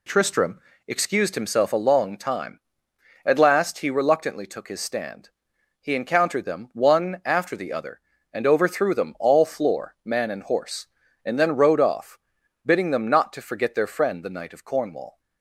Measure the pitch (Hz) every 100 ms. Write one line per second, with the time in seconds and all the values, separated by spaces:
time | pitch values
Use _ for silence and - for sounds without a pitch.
0 | - 196 196 - 87 - _ _ - 120
1 | - 208 202 - 107 113 101 110 117 139
2 | 98 101 - 120 62 - _ _ _ _
3 | _ _ - 135 147 143 170 - 147 135
4 | 143 156 151 98 98 - - 98 - 117
5 | 76 52 _ _ _ _ _ _ - 135
6 | 127 175 175 135 98 85 117 113 131 160
7 | 180 185 127 165 - 101 90 80 67 -
8 | _ _ _ 110 131 151 175 - 202 139
9 | 82 - 117 147 156 - 147 80 50 _
10 | 110 117 117 98 - 120 - - - _
11 | _ _ - 123 160 131 147 151 127 62
12 | - - _ _ _ _ 131 175 180 127
13 | 110 151 - - - 110 120 - 107 -
14 | 139 90 92 90 85 85 - 135 107 73
15 | 60 _ _ _